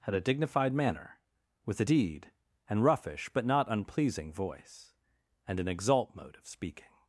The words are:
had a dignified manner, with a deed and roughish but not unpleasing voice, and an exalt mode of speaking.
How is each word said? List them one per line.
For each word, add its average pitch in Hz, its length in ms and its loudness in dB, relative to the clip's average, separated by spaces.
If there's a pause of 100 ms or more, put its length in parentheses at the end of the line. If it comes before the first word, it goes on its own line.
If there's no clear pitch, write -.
had 104 120 -2
a 95 80 2
dignified 135 520 0
manner, 135 460 -2 (460)
with 107 140 -2
a - 60 4
deed 101 500 2 (380)
and 104 120 0
roughish 127 520 0
but 120 120 0
not 135 280 2
unpleasing 104 640 -2
voice, - 600 -8 (540)
and 92 120 -4
an 92 100 -2
exalt 104 460 2
mode - 220 -16
of - 100 -20
speaking. - 480 -12 (140)